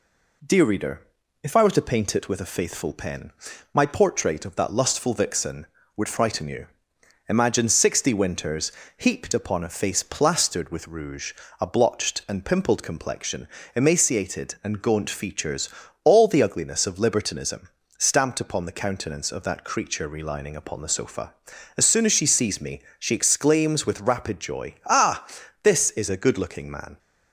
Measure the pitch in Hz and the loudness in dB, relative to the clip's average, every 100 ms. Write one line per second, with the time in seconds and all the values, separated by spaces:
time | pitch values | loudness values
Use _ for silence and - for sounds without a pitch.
0 | _ _ _ _ 143 196 131 95 71 69 | _ _ _ _ 2 4 6 2 -2 -8
1 | _ _ _ _ 143 226 214 160 - 117 | _ _ _ _ 0 4 4 4 2 -2
2 | 107 101 - 95 92 - 85 - 80 - | 0 -4 -4 -6 -4 -6 -6 -6 -8 -8
3 | 85 71 - _ - - _ - 147 - | -8 -10 -12 _ -18 -18 _ 2 2 4
4 | 202 - 90 78 101 - 85 104 131 - | 2 2 -2 -2 -6 -4 -2 0 0 0
5 | 127 107 98 - - 69 - _ _ - | -4 -2 -2 -2 -6 -8 -14 _ _ -6
6 | 107 - 113 - 73 64 - _ _ _ | -4 0 0 0 -8 -10 -14 _ _ _
7 | _ _ - 110 120 113 113 - 208 - | _ _ -2 2 2 2 2 4 4 2
8 | 143 101 95 87 80 78 - - - _ | 0 2 0 -2 -4 -4 -6 -10 -20 _
9 | 254 220 - 117 - 90 85 - 98 92 | -2 -2 -2 -4 0 -4 -4 -4 -2 -2
10 | - - 151 175 - 92 73 85 - 82 | -6 2 2 4 0 -2 -6 -8 -8 -10
11 | 73 71 - - - - 90 120 120 - | -10 -10 -12 -14 -20 -6 -2 4 4 2
12 | - - - 98 - 185 190 104 - 80 | -6 -6 -6 -6 0 0 2 0 -2 -8
13 | - - - 67 - - - 120 143 170 | -8 -8 -8 -8 -12 -18 -6 2 4 4
14 | - 117 90 82 69 - 101 104 120 107 | 2 0 -2 -6 -10 -8 -6 -2 2 2
15 | 95 - 98 - 80 69 - - - _ | 0 -6 -6 -6 -6 -6 -6 -10 -20 _
16 | 147 208 220 165 104 87 71 73 104 90 | 6 8 8 4 2 0 -6 -2 -4 0
17 | 113 104 - 73 69 - - _ _ _ | 0 2 -2 -6 -6 -8 -16 _ _ _
18 | - 143 135 - - 98 87 - 104 92 | 2 4 2 -2 -4 -4 -4 -4 -4 -4
19 | - 73 - 82 95 - - - - - | -6 -6 -6 -4 -4 -6 -4 -6 -4 -6
20 | 78 78 78 73 71 76 - - 78 - | -6 -6 -6 -6 -8 -12 -10 -10 -4 -4
21 | - - - _ - - - - - 220 | -4 -8 -10 _ -20 -20 -12 4 6 6
22 | 220 - 151 - 117 - 71 69 - _ | 4 2 2 2 0 -2 -8 -10 -14 _
23 | - 110 - - 143 156 156 156 - 101 | -4 0 2 2 4 4 2 0 -2 -2
24 | 104 123 - 92 - 65 64 - - 262 | 0 0 -4 -8 -8 -8 -8 -12 2 4
25 | 202 - - - - _ 214 175 - - | 4 0 -10 -18 -20 _ 4 4 0 -2
26 | 101 92 135 104 90 - 71 73 - - | -2 2 2 2 -4 -6 -10 -12 -12 -20
27 | _ _ _ | _ _ _